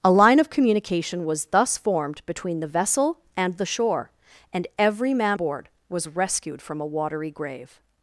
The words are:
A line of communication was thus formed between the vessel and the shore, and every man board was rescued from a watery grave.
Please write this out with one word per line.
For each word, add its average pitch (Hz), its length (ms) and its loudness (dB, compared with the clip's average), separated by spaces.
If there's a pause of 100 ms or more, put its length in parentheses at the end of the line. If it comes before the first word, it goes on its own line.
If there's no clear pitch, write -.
A 185 60 6
line 208 300 8
of 302 100 2
communication 190 760 0
was 156 200 -2
thus 220 320 2
formed 151 480 -2
between 170 340 -6
the 160 60 -4
vessel 269 540 0 (180)
and 185 220 -2
the 190 80 -2
shore, 208 420 -2 (420)
and 180 140 -4 (140)
every 214 340 2
man 208 260 0
board 151 340 -4 (200)
was 170 200 -6
rescued 160 520 -4
from 151 200 -8
a 147 60 -6
watery 156 440 -4
grave. 135 480 -12 (240)